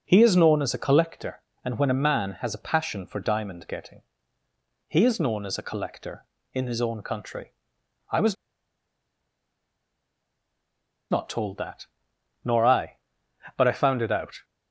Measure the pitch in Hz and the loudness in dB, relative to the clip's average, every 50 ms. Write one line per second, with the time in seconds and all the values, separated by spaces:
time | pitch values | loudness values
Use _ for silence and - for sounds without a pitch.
0 | _ - 175 208 233 226 185 180 165 160 151 151 143 127 - - - - 135 156 | _ 4 6 6 6 6 6 6 6 6 6 4 0 -2 -4 -4 0 4 4 4
1 | 165 - - _ - 92 - - _ _ _ _ _ 127 123 107 143 135 131 131 | 4 0 -8 _ -10 -10 -10 -12 _ _ _ _ _ -6 -2 0 0 0 0 0
2 | 143 151 147 120 101 98 92 - - 113 - - _ - - 160 - - - 101 | 0 0 0 0 -2 -4 -6 -6 -6 -8 -8 -8 _ -2 -2 -2 -2 -4 -8 -8
3 | 90 - - 104 98 - 107 110 107 98 90 87 85 - 92 85 - - - - | -10 -8 -8 -4 -2 -2 -2 -2 -4 -8 -10 -12 -10 -10 -10 -10 -10 -14 -20 -20
4 | _ _ _ _ _ _ _ _ _ _ _ _ _ _ _ _ _ _ - 151 | _ _ _ _ _ _ _ _ _ _ _ _ _ _ _ _ _ _ 0 2
5 | 214 254 220 - 156 123 110 104 101 98 - - - - - 104 98 - - - | 2 2 2 0 -2 -2 -2 -2 -4 -6 -8 -8 -8 -8 -6 -6 -6 -8 -10 -12
6 | - 87 87 - _ _ _ _ _ _ _ 131 131 123 120 113 120 113 117 107 | -12 -12 -12 -12 _ _ _ _ _ _ _ -6 -4 -4 -2 -2 -2 -2 -4 -8
7 | 101 - 117 104 - - - - - _ _ _ _ _ _ _ _ _ _ _ | -6 -8 -8 -8 -8 -10 -12 -12 -12 _ _ _ _ _ _ _ _ _ _ _
8 | _ _ - 117 185 220 190 _ _ _ _ _ _ _ _ _ _ _ _ _ | _ _ -2 0 0 0 -2 _ _ _ _ _ _ _ _ _ _ _ _ _
9 | _ _ _ _ _ _ _ _ _ _ _ _ _ _ _ _ _ _ _ _ | _ _ _ _ _ _ _ _ _ _ _ _ _ _ _ _ _ _ _ _
10 | _ _ _ _ _ _ _ _ _ _ _ _ _ _ _ _ _ _ _ _ | _ _ _ _ _ _ _ _ _ _ _ _ _ _ _ _ _ _ _ _
11 | _ _ 185 120 - - - 120 107 101 95 - 87 87 - - - _ _ _ | _ _ -4 -4 -4 -4 -6 -6 -6 -6 -6 -8 -10 -10 -10 -18 -20 _ _ _
12 | _ _ _ _ _ _ _ _ _ 127 117 117 113 123 131 107 85 - - _ | _ _ _ _ _ _ _ _ _ 0 2 4 6 6 4 4 2 -6 -14 _
13 | _ _ _ _ _ _ _ _ - - _ - 127 123 113 - 139 135 135 123 | _ _ _ _ _ _ _ _ -20 -18 _ 2 2 2 2 2 2 2 2 2
14 | 117 104 107 95 82 - - - _ _ _ _ _ _ | 0 0 -2 -4 -4 -8 -14 -20 _ _ _ _ _ _